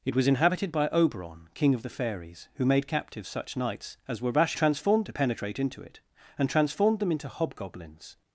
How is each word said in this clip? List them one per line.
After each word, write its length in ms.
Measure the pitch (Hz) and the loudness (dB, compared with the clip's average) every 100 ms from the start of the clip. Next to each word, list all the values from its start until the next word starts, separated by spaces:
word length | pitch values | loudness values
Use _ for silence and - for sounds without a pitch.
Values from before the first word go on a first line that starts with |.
It 120 | - | 2
was 120 | 120 131 | 2 4
inhabited 440 | 131 170 175 190 | 4 4 2 -2
by 180 | 151 151 | 0 2
Oberon, 600 | 170 170 98 85 82 82 | 4 2 2 -10 -12 -18
King 220 | - 147 | 2 2
of 80 | 127 | 4
the 60 | 117 | -2
Fairies, 600 | - 120 98 85 87 - | -4 -4 -4 -8 -16 -18
who 100 | - | 0
made 220 | 127 139 139 | 2 4 2
captive 400 | 151 - 110 98 | -4 -4 -12 -8
such 280 | - - | -8 -6
knights 420 | 123 123 101 - - - | -4 -4 -4 -12 -16 -8
as 120 | 113 | -4
were 100 | 123 | 0
rash 260 | 127 160 | 2 2
transformed 520 | - 156 143 202 220 | 2 2 2 2 2
to 100 | 202 | 0
penetrate 480 | - 131 117 104 104 | -2 -2 0 -4 -2
into 220 | 135 - | -4 -4
it, 200 | - - _ _ - - | -16 -18 _ _ -20 -2
and 100 | 139 | 0
transformed 520 | 156 147 - 208 214 | 2 0 2 2 2
them 120 | 202 | 0
into 160 | 160 - | -2 -4
Hobgoblins. 880 | - 151 - 95 90 82 80 - - _ | -4 -4 -4 -10 -8 -14 -16 -20 -20 _